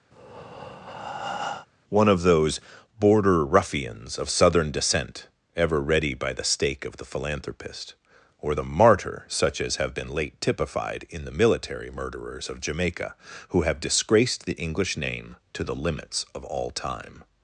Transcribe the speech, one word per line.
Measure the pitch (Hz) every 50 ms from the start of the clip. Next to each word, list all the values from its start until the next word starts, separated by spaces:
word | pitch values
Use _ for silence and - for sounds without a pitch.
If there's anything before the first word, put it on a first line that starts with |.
| _ _ _ - - - - - - - - - - - - - - - - - - - - - - - - - - - - - - _ _ _ _ _
One | 98 104 107 107
of | 98 87
those | 85 92 85 78 78 92 - - - - - - _ _ _ -
"border | 107 104 107 107 95 98 90 82 73
ruffians" | 69 85 98 95 - - 73 65 58 55 53 55 - - -
of | 69 69
Southern | - - 92 87 80 87 78 76
descent, | 67 69 - - - 80 62 - - - - _ _ _ _ _ _
ever | 85 85 80 80 73
ready | 69 71 80 78 76 71 65
by | 64 67 67
the | 67 -
stake | - - - - 85 71 67 - -
of | 64 -
the | - -
philanthropist, | - - 69 65 73 73 71 - - 64 _ - - - - - - - _ _ _ _ _ _ _ _ _
or | - 73 76
the | 73
martyr | 69 65 71 80 110 117 104 87 - - 50 - - _
such | - - - 71 - -
as | 65 62 -
have | - 67 65
been | 65 67 65 62
late | 69 80 78 - _ _
typified | - 131 120 - 73 - - - 55 53 55 62 - _
in | - 82 69
the | 65 64
military | 78 110 117 87 65 - - 69 58 58 64
murderers | 67 65 65 65 62 62 60 60 64 64 - -
of | 65 64
Jamaica, | - 71 73 80 90 85 - - 52 50 - _ - - - - - _
who | - 90
have | 78 80 76 73
disgraced | - 67 - - - - 110 107 127 131 - - -
the | 92 78
English | - 85 82 80 95 95 - -
name | - 71 64 62 58 57 58 60 _ _ _
to | - -
the | 82 - 64
limits | 64 73 85 78 65 - - - - - _ _
of | 67
all | 65 - 73 65 60 62
time. | - - - 67 62 57 - - - - - _ _ _